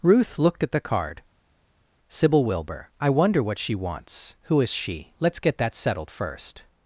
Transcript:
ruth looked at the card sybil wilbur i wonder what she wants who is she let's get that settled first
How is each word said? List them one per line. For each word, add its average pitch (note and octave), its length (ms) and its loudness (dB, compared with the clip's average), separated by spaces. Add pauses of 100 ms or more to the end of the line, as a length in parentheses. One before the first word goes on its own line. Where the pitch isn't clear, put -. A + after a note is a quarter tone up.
ruth G#3+ 360 4
looked E3 240 2
at D3+ 80 -4
the D3 100 -2
card D#2+ 400 -4 (880)
sybil D3+ 360 2
wilbur E2+ 440 -4 (120)
i C#3+ 80 2
wonder D#3+ 340 4
what G#2 160 -4
she - 160 -4
wants - 680 -8
who D3+ 180 2
is A#2 100 0
she - 500 -6
let's E3+ 180 0
get D#3 200 -2
that A#2 160 -2
settled F2+ 360 -4
first - 540 -10 (200)